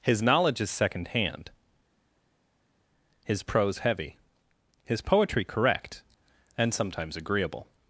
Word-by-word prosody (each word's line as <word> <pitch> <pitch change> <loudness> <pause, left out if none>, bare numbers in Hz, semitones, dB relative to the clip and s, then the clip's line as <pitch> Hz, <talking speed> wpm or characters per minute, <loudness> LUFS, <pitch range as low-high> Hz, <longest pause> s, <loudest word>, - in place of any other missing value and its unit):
His 120 -4 +2
knowledge 130 +3 +5
is 110 - -2
second 90 -4 -1
hand, - - -2 1.7
his 100 -3 -2
prose 100 0 +1
heavy, - - -2 0.7
his 115 -1 -2
poetry 195 - +3
correct, - - 0 0.5
and 115 0 +2
sometimes 80 -6 -3
agreeable. 95 +5 -3
105 Hz, 105 wpm, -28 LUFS, 95-120 Hz, 1.7 s, knowledge